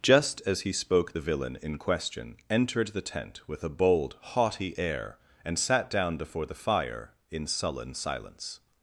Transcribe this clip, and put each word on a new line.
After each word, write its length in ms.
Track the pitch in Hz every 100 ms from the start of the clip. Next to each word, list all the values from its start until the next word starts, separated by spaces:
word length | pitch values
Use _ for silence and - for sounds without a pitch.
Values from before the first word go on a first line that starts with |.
Just 400 | - 135 143 - -
as 140 | 92
he 120 | 98
spoke 400 | 90 - 90 85
the 80 | 82
villain 380 | 76 73 65 64
in 160 | 78 73
question 600 | - 85 - - 58 - _
entered 400 | 110 123 120 107
the 120 | 101
tent 400 | - - - - -
with 160 | 78
a 60 | 82
bold, 460 | 73 92 87 67 -
haughty 560 | - 127 110 - 92 -
air, 380 | 85 69 52 - _ _
and 160 | 85 85
sat 300 | - 131 -
down 260 | 104 90
before 300 | 80 76 85
the 100 | 78
fire 560 | - - 101 64 57 55 _ _
in 160 | 80 76
sullen 460 | - 90 65 60
silence. 680 | 64 - 65 50 - - - _ _